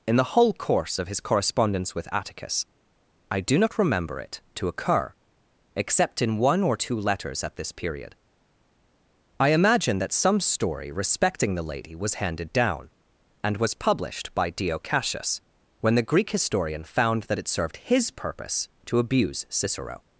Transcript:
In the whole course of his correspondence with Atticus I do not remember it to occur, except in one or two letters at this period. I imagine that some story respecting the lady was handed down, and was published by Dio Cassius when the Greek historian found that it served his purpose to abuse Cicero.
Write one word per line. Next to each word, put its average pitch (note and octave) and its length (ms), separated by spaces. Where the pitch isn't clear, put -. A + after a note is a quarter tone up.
In A2+ 80
the B2+ 180
whole A#3+ 200
course - 440
of F2+ 100
his G2 120
correspondence G2+ 720
with E2+ 180
Atticus - 540
I G2 100
do B2+ 200
not A3 180
remember F2+ 420
it - 220
to F#2+ 120
occur, F2 460
except - 460
in A2 180
one D3+ 240
or C#3 120
two A2+ 260
letters G2 440
at D#2+ 140
this - 160
period. D2 420
I C#3 100
imagine E3+ 500
that - 140
some G3 280
story C#2+ 520
respecting G2+ 640
the E2 140
lady D2+ 260
was G2 200
handed E2 360
down, G#2+ 380
and G#2 140
was A2 160
published - 600
by F2 160
Dio E2+ 280
Cassius - 640
when A2+ 140
the A#2+ 80
Greek E3 280
historian D#2+ 540
found A2+ 400
that G#2 160
it - 100
served E2 280
his B3 340
purpose - 580
to A#2 120
abuse A#2 520
Cicero. - 560